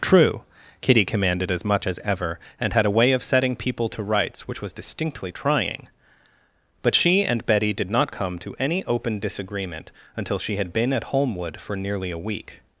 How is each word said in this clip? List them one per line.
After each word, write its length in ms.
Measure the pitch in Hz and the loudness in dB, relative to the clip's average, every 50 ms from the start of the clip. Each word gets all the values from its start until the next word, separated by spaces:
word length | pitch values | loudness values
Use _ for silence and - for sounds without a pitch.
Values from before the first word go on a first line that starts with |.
True, 420 | - - 185 180 151 95 - 110 - _ _ - - - - _ | 4 6 6 6 6 6 2 -4 -12 _ _ -20 -20 -20 -20 _
Kitty 240 | - - 123 113 98 | 2 4 4 4 4
commanded 460 | - - 104 98 92 90 90 92 90 | 2 0 0 2 2 2 0 0 0
as 120 | 92 90 - | -2 -2 2
much 220 | 104 101 98 - | 2 2 2 2
as 140 | 98 90 - - | -2 -4 -2 0
ever, 360 | 107 98 85 90 82 82 - - - - _ | -2 -2 0 -2 -4 -4 -6 -12 -20 -8 _
and 140 | 120 104 - | -4 2 2
had 120 | 117 104 | 4 4
a 60 | 104 | 4
way 200 | 101 110 120 131 | 4 4 4 4
of 120 | 131 127 - | 4 2 2
setting 320 | - 135 127 131 127 123 | 2 2 2 2 2 -2
people 320 | - - 127 123 - 117 110 | -2 -4 -4 -2 -2 -4 -4
to 120 | - - | -2 -6
rights 460 | 104 101 107 104 90 92 - - - | -2 0 0 0 0 -2 -4 -10 -10
which 140 | - - - | -8 -8 -8
was 120 | 104 98 - | -8 -8 -8
distinctly 580 | - - - - - 160 160 - - - 90 | -6 -4 -4 -2 -2 -4 -4 -4 -6 -10 -8
trying; 560 | - - - 139 151 127 92 85 - - - - _ _ _ _ _ _ _ _ _ _ _ _ _ _ _ _ _ _ | -10 -2 0 2 2 2 0 -2 -6 -10 -12 -20 _ _ _ _ _ _ _ _ _ _ _ _ _ _ _ _ _ _
but 140 | - 120 - | 0 2 2
she 280 | - - 170 180 196 202 | 4 4 4 4 4 2
and 220 | - 120 117 - | 0 -2 -2 2
Betty 260 | - 107 104 107 107 | 2 4 4 4 0
did 200 | 104 - 101 90 | 0 -2 -2 0
not 200 | 107 120 143 - | 2 2 2 0
come 280 | - - 101 92 90 85 | -2 -4 -4 -4 -4 -6
to 160 | - 104 90 | -8 -10 -6
any 260 | - 131 143 165 190 - | -4 -4 -2 -2 -4 -2
open 340 | - 120 117 - 123 107 101 | -2 -2 -2 0 -2 -4 -2
disagreement 720 | 107 98 - - 98 92 104 98 98 90 82 80 - - _ - - - _ | -2 -2 -2 -4 -4 -6 -6 -6 -6 -6 -8 -10 -12 -16 _ -20 -20 -12 _
until 220 | 113 104 - 107 95 | -8 -4 -2 -2 -2
she 160 | - - 104 | -2 -2 -2
had 180 | 98 98 85 - | -2 -2 -2 0
been 180 | 110 117 127 | 0 0 2
at 140 | 135 117 - | 0 -2 -2
Holmwood 540 | - - 135 143 131 101 90 87 82 78 - | 0 0 0 2 0 0 -2 -4 -6 -6 -10
for 160 | - - 104 | -8 -6 -6
nearly 340 | 98 95 98 101 98 92 90 | -4 -2 -2 -2 -2 -2 -4
a 80 | 85 | -4
week. 440 | 82 87 107 104 - - - - - _ _ _ _ | -4 -4 -6 -6 -6 -8 -14 -20 -20 _ _ _ _